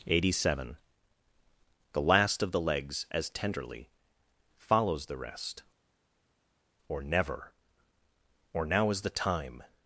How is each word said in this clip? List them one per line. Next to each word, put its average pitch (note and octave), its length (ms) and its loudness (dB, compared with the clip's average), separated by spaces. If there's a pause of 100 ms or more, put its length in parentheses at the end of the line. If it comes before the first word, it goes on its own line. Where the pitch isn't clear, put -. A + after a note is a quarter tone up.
Eighty F2 380 4
seven C2+ 320 0 (1160)
The D2 80 0
last F#2+ 400 4
of G2 100 -2
the F2 100 0
legs C#2+ 500 -4
as E2 180 -4
tenderly B1 600 -6 (680)
Follows G2+ 500 2
the C#2 120 -6
rest: - 460 -10 (1200)
or C#2+ 120 -4
never C#2+ 520 -2 (1000)
Or E2 120 -2
now G#2 260 4
is G2+ 120 -2
the G2+ 80 -2
time! C#2+ 520 -4 (240)